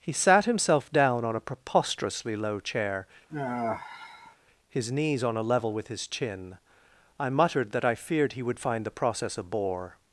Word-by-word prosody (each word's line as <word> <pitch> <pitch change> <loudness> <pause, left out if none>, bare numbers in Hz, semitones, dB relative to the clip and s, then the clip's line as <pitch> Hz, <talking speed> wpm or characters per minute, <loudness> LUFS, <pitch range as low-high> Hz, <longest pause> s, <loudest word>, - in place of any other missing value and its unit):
He 165 - -6
sat 190 +7 +7
himself 180 - +3
down 135 -6 +5
on 115 -1 -1
a 110 - -3
preposterously 115 -2 -1
low 105 -1 -3
chair, 95 -1 -3 1.6
his 125 -3 -3
knees 145 -2 0
on 115 -2 0
a - - 0
level 115 -1 +1
with 110 0 -6
his - - -6
chin. 95 -8 -6 0.6
I 140 -2 -2
muttered 135 -6 +3
that 125 - -1
I 120 -2 +4
feared 145 0 0
he 130 - -7
would 120 0 -3
find 115 -3 -2
the 110 - -5
process - - -2
a - - -3
bore. 90 -2 -4
120 Hz, 170 wpm, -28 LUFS, 110-140 Hz, 1.6 s, sat